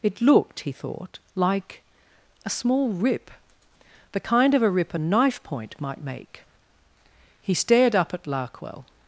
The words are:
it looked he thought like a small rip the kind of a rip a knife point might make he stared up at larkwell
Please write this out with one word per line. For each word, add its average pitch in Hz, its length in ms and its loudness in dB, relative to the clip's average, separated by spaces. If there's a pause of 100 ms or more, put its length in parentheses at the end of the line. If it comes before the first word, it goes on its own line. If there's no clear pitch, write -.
it 202 160 -2
looked 247 420 4
he 139 100 -6
thought - 480 -12 (160)
like 190 460 -2 (640)
a 214 40 -6
small 262 400 -2
rip 208 400 -2 (840)
the 202 80 -4
kind 254 340 2
of 254 100 4
a 214 60 4
rip 180 240 0
a 170 60 -4
knife 208 460 0
point 113 360 -8
might 143 240 -8
make - 400 -12 (1000)
he 190 120 -2
stared 233 420 4
up 180 180 0
at - 120 -12
larkwell 131 600 -8 (220)